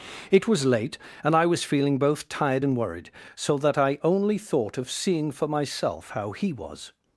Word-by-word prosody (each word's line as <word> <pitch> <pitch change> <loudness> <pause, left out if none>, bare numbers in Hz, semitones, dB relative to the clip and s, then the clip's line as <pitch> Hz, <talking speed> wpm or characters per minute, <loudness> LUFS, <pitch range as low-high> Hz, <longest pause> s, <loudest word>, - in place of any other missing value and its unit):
It 195 -1 +6
was 210 -12 +3
late, 125 +1 +1 0.3
and 150 +2 +3
I 165 +1 +6
was 170 -1 +2
feeling 140 -2 +1
both 145 +1 +1
tired 140 -2 0
and 135 -3 +1
worried, 85 -8 -5 0.2
so 150 -2 0
that 145 0 +1
I 140 0 +3
only 200 +5 +2
thought 195 -8 -2
of 130 0 -5
seeing 155 -4 -1
for 160 - -3
myself 150 -2 -3
how 105 -1 -6
he 200 -5 -3
was. - - -13
145 Hz, 195 wpm, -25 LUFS, 135-165 Hz, 0.3 s, It